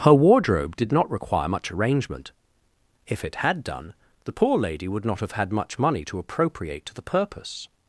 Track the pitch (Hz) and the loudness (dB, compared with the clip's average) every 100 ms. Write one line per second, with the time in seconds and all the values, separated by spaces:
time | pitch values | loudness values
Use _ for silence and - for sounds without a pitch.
0 | 151 143 160 254 - 82 73 85 110 147 | 10 8 8 6 4 0 0 -4 0 2
1 | 180 113 - 87 80 92 - 90 113 139 | 0 -4 -2 -2 0 -4 -4 -2 0 0
2 | - 65 - _ _ _ _ _ _ _ | -2 -10 -12 _ _ _ _ _ _ _
3 | - 104 76 - 147 180 - 65 76 - | -6 -6 -6 -2 -2 -2 -6 -10 -12 -18
4 | _ _ - - 247 233 98 78 92 104 | _ _ -12 0 2 2 0 -4 -4 -4
5 | 110 98 107 107 95 107 - - 147 113 | -4 -4 -4 -4 -2 -2 -4 -2 -2 -2
6 | - 95 - - 165 - 82 73 - - | -6 -10 -8 -2 -2 -2 -10 -10 -12 -16
7 | - 180 202 - - - - _ | -4 -2 -2 -8 -14 -16 -18 _